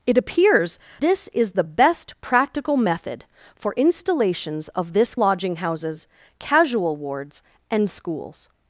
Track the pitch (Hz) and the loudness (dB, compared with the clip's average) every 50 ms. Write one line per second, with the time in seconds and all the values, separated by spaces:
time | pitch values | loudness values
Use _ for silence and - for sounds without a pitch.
0 | _ - 233 247 - - - 339 359 415 359 208 170 170 - - - - - - | _ 4 2 2 2 2 2 4 4 6 4 4 2 0 -4 -8 -12 -20 -6 -2
1 | - 330 381 - - - - 233 233 202 - 185 165 160 151 - 254 320 339 - | 0 0 0 0 -2 -4 0 -2 -2 0 0 -2 -2 -2 2 4 4 4 4 0
2 | - - - _ - - 262 247 277 - - 294 269 - 294 262 226 185 165 170 | -6 -10 -12 _ -6 0 2 2 2 0 -4 -6 -2 0 2 2 2 2 0 -2
3 | - - 123 127 - _ _ _ - - _ _ - 208 - 254 269 330 349 - | -4 -10 -12 -12 -14 _ _ _ -20 -20 _ _ -8 -4 0 2 2 2 2 2
4 | - - 359 294 226 185 175 - - 156 151 156 156 - _ 185 175 170 165 202 | -2 -2 0 2 2 0 0 -2 -4 -6 -6 -6 -8 -6 _ -6 -6 -2 0 0
5 | 233 233 - 254 220 196 196 185 190 185 175 160 180 170 165 156 160 160 156 151 | 0 2 2 0 2 2 2 0 -2 -6 -4 -2 -2 -4 -4 -2 -4 -6 -6 -8
6 | - _ _ _ _ _ _ _ - - 277 311 339 277 240 220 180 165 151 147 | -12 _ _ _ _ _ _ _ -4 2 4 4 4 4 2 -2 0 -2 -4 -4
7 | 147 139 139 139 143 147 - - _ _ _ _ _ _ 226 214 208 190 - - | -6 -8 -6 -8 -8 -10 -14 -16 _ _ _ _ _ _ 0 0 0 0 -2 -6
8 | - 175 160 135 67 - - - - _ _ _ _ | -8 -8 -8 -6 -8 -10 -12 -12 -14 _ _ _ _